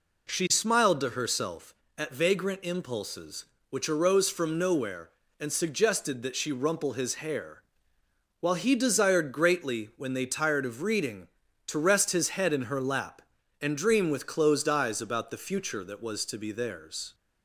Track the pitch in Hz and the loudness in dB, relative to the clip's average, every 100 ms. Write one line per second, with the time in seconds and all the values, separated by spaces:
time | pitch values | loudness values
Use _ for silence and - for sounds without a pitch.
0 | _ _ - - 185 - 220 233 220 151 | _ _ -8 -4 0 0 4 4 6 4
1 | 131 123 117 - 104 82 - _ _ - | 0 -2 -2 -2 -4 -8 -16 _ _ -10
2 | 151 127 170 190 185 190 175 180 135 113 | -8 0 2 2 -2 -6 -4 -6 -4 -6
3 | 95 - 78 - - _ _ 131 156 156 | -6 -12 -12 -14 -16 _ _ -6 -2 2
4 | 180 196 185 - 160 160 185 165 107 87 | 4 4 2 -2 -2 0 2 2 0 -8
5 | 82 _ _ _ 151 - 175 127 220 196 | -16 _ _ _ -6 -2 -2 2 2 2
6 | - 123 127 - 156 127 147 165 147 120 | -4 -6 -6 -6 -4 -2 -2 0 -4 -4
7 | 123 - 156 131 80 76 _ _ _ _ | -4 -6 -4 -6 -6 -18 _ _ _ _
8 | _ _ _ _ 170 175 214 262 254 214 | _ _ _ _ 0 2 2 4 4 4
9 | 196 180 151 123 175 180 139 117 107 - | 6 4 2 2 4 4 0 -4 -6 -8
10 | 131 131 127 - 156 147 131 117 190 220 | -4 -2 -2 0 0 0 -2 -4 0 0
11 | 135 98 90 _ _ _ - 156 165 202 | 0 -6 -18 _ _ _ -6 0 4 4
12 | - 180 151 - 185 143 113 139 131 135 | 4 0 0 0 0 0 -2 -2 -2 -2
13 | 90 - _ _ _ _ 147 147 202 220 | -4 -14 _ _ _ _ -4 0 4 4
14 | 170 135 - - 151 147 151 147 123 107 | 4 0 -2 4 4 6 2 2 0 -2
15 | 107 117 - 123 - 196 - 113 90 101 | -2 -2 -4 -10 -6 -4 -4 -8 -8 -10
16 | 110 104 - 110 107 104 120 87 76 - | -8 -6 -6 -6 -6 -4 -6 -6 -12 -12
17 | - _ _ _ | -12 _ _ _